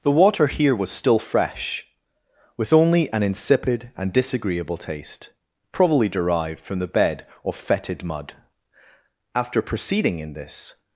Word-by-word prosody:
The 145 - +3
water 180 +1 +5
here 140 -1 +2
was 100 -4 -3
still 110 +3 +4
fresh, - - -2 0.7
with 110 +7 -2
only 165 -2 +5
an 110 - 0
insipid 120 +4 +3
and 95 0 -5
disagreeable 100 - +1
taste, 75 -3 -9 0.4
probably 150 - +3
derived 85 -3 -3
from 95 -2 -6
the 90 - -4
bed - - 0 0.2
of - - -4
fetid - - -3
mud. 75 -4 -8 1.0
After 125 -2 -1
proceeding 115 - 0
in 75 -1 -10
this 75 -1 -3
110 Hz, 135 wpm, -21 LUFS, 85-140 Hz, 1.0 s, water